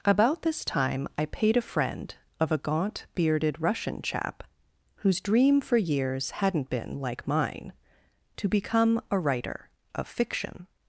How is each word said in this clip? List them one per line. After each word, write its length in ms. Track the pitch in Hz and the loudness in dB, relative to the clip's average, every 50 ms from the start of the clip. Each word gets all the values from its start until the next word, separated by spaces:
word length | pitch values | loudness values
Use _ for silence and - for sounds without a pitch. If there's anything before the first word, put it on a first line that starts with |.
| _ | _
About 380 | 202 190 196 214 254 320 - | 4 4 6 4 4 2 0
this 240 | - 330 311 - - | -2 -2 -2 -2 -8
time 420 | - - 147 135 135 135 131 139 - _ | -4 -2 0 0 0 -2 -4 -6 -6 _
I 100 | - 156 | -4 -4
paid 300 | 147 - - - 214 220 | -4 -2 2 2 4 4
a 60 | 165 | 2
friend 540 | - - - 156 135 123 - - 78 - - _ _ _ _ _ | 0 0 -2 0 0 0 -2 -6 -10 -10 -12 _ _ _ _ _
of 120 | 160 151 | 0 0
a 60 | 160 | 0
gaunt, 500 | 147 - 147 151 156 185 214 214 - - _ _ | -2 0 -2 0 0 -2 -2 -6 -10 -18 _ _
bearded 440 | - 165 156 156 156 156 156 143 156 | 0 2 2 2 2 0 0 -2 0
Russian 420 | 156 175 226 - - - - - | -2 -2 -2 -2 -4 -6 -6 -4
chap, 420 | - - - - - - - _ - _ _ _ _ _ _ _ _ _ _ | -6 -6 -4 -4 -4 -6 -8 _ -18 _ _ _ _ _ _ _ _ _ _
whose 220 | _ - 196 185 - | _ 2 2 2 2
dream 400 | _ 196 214 240 262 277 285 285 | _ 2 4 6 6 6 6 4
for 160 | - - 240 | 4 2 2
years 540 | 233 190 165 147 139 131 131 131 131 - - | 2 2 2 0 0 0 0 -2 -4 -6 -6
hadn't 380 | - - 202 196 180 156 131 - | -4 0 0 2 2 0 -2 0
been, 320 | - 117 - - 67 139 | -4 -4 -4 -6 -8 -6
like 260 | 135 123 120 - - | -4 -4 -6 -4 -4
mine, 460 | - 143 156 135 - - - - - - _ _ _ _ _ _ _ _ _ _ _ _ | -2 0 0 0 0 -4 -10 -12 -14 -16 _ _ _ _ _ _ _ _ _ _ _ _
to 100 | - - | -4 -2
become 540 | 185 208 202 196 - - 226 226 226 226 - - _ | 0 0 0 0 2 2 4 4 4 2 0 -2 _
a 80 | 208 190 | -4 0
writer 500 | 165 147 131 123 - - - - - _ _ _ _ _ - | 0 0 -2 -2 -4 -6 -8 -10 -12 _ _ _ _ _ -8
of 140 | - 131 | -8 -8
fiction. 600 | - - - 233 - - - - - - - 180 _ _ _ _ | -6 -2 -2 -2 -2 -2 -6 -6 -8 -10 -14 -18 _ _ _ _